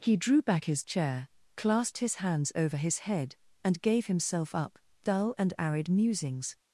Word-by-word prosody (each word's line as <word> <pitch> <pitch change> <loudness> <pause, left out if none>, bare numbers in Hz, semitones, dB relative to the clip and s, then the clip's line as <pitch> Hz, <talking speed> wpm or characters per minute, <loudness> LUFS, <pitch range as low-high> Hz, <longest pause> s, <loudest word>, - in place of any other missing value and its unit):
He 225 -2 +4
drew 265 - +5
back 185 - +1
his 150 -3 -1
chair, 135 -8 -2 0.3
clasped 220 +2 +2
his 240 -3 0
hands 160 -7 -1
over 160 -2 0
his 165 +2 +1
head, 170 -10 -3 0.3
and 180 -3 +2
gave 225 0 +3
himself 175 -4 -1
up 155 -3 -4 0.2
dull 205 +4 +1
and 185 -2 +1
arid 155 0 -1
musings. 175 - +1
175 Hz, 170 wpm, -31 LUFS, 155-215 Hz, 0.3 s, drew